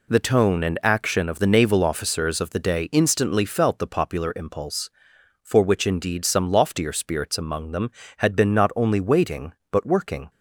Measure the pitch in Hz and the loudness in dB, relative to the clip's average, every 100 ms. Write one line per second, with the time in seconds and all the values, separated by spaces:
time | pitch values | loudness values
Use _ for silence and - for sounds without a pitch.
0 | _ 113 - 131 107 87 82 82 110 107 | _ 0 2 4 4 2 -2 0 0 0
1 | - 104 82 80 98 110 117 101 85 78 | 0 -2 -2 0 4 4 6 4 2 0
2 | 101 - 80 80 85 90 92 85 82 156 | -6 -2 -2 -2 -4 -4 -2 -2 0 2
3 | 160 - 120 104 104 - 156 - 85 - | 2 0 0 0 -2 0 0 0 -6 -4
4 | 80 87 82 - 80 - 73 - - _ | -4 -2 -4 -6 -10 -10 -8 -8 -10 _
5 | _ _ _ _ - 110 95 98 101 90 | _ _ _ _ 2 4 4 0 0 -2
6 | 90 87 - 98 90 101 151 - 76 - | -4 -4 -2 0 2 2 2 -2 -6 -6
7 | - 78 71 - 82 76 80 85 120 - | -6 -6 -4 -6 -6 -8 -6 -6 -6 -10
8 | - - 104 98 104 104 101 - 113 104 | -20 -4 -2 2 2 4 2 2 0 0
9 | 95 120 - 71 73 _ _ 101 131 190 | 2 0 0 -6 -12 _ _ -2 0 -2
10 | - 73 - _ | -2 -10 -12 _